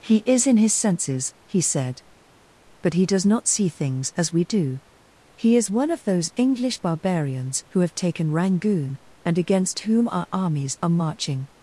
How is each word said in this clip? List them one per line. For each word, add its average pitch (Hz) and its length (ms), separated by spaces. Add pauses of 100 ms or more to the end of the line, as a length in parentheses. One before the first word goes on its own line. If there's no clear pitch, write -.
"He 214 220
is 254 220
in 254 100
his 214 160
senses," 143 640 (100)
he 185 160
said, 131 400 (800)
"but 160 140
he 185 120
does 190 200
not 214 220
see 196 200
things 135 480
as 170 160
we 170 120
do. 143 360 (540)
He 233 220
is 233 120
one 247 220
of 330 140
those 175 320
English 247 420
barbarians 151 920
who 190 100
have 175 140
taken 160 360
Rangoon, 170 720 (240)
and 170 120
against 190 440
whom 226 280
our 180 240
armies 151 480
are - 80
marching. 156 600 (140)